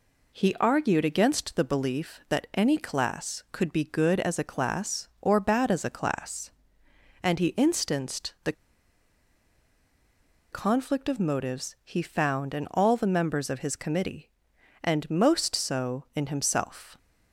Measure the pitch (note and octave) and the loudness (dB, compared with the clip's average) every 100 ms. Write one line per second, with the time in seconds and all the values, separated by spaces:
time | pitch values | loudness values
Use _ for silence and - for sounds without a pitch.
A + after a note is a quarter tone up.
0 | _ _ _ - F#3+ - A3 C#4+ D4+ D#3+ | _ _ _ 0 0 2 2 2 4 2
1 | D#3 E3 A#3 D4+ - - C#3 C#3+ C3+ C3 | 2 4 4 2 -2 -2 0 0 0 -4
2 | E3+ - _ D3 - - A3+ D4+ - C#3 | -6 -14 _ -2 -2 2 2 2 0 0
3 | A#2+ - - - _ - E3+ D#3+ D3 - | 0 -2 -8 -10 _ -4 0 0 -2 2
4 | D#3+ F#3 F3+ E3 D3+ - C3 - - - | 2 2 0 -2 -6 -2 -2 -2 -4 -8
5 | - _ - G#3 G3 A3 C4+ F3 B2+ - | -10 _ 2 2 4 2 2 0 -2 -4
6 | - - - - - _ _ _ _ _ | -4 -4 -8 -14 -14 _ _ _ _ _
7 | _ _ F#3 E3+ F3 - D4+ F4 - C#3+ | _ _ 0 2 0 4 2 2 -2 -2
8 | C3 - - _ - - _ _ _ _ | -4 -8 -12 _ -6 -6 _ _ _ _
9 | _ _ _ _ _ _ _ _ _ _ | _ _ _ _ _ _ _ _ _ _
10 | _ _ _ _ _ - G3 B3 - C#4 | _ _ _ _ _ -4 0 0 0 -2
11 | C#4+ B3+ E3 C3+ B2+ B2+ - - - F3+ | -2 0 0 0 -2 -6 -8 -14 -6 -6
12 | D#3+ - D3 C3+ C#3 D3 C#3+ - G#3 A#3+ | -2 0 0 0 -4 -6 -4 2 4 4
13 | G3+ F#3 E3 D3 C#3 C3 D3 - D#3+ D#3+ | 2 2 2 -2 -2 -4 -4 -6 -2 -2
14 | F#3+ D3+ - _ _ _ _ _ - D3+ | -2 -8 -18 _ _ _ _ _ -2 -2
15 | D3+ D#3+ B3+ E4 - - - C3 B2+ B2+ | 0 2 4 4 0 -4 -4 -4 -4 -6
16 | - - C#3+ C#3+ - - - - - - | -6 -6 -4 -2 0 0 -4 -12 -20 -20
17 | _ _ _ | _ _ _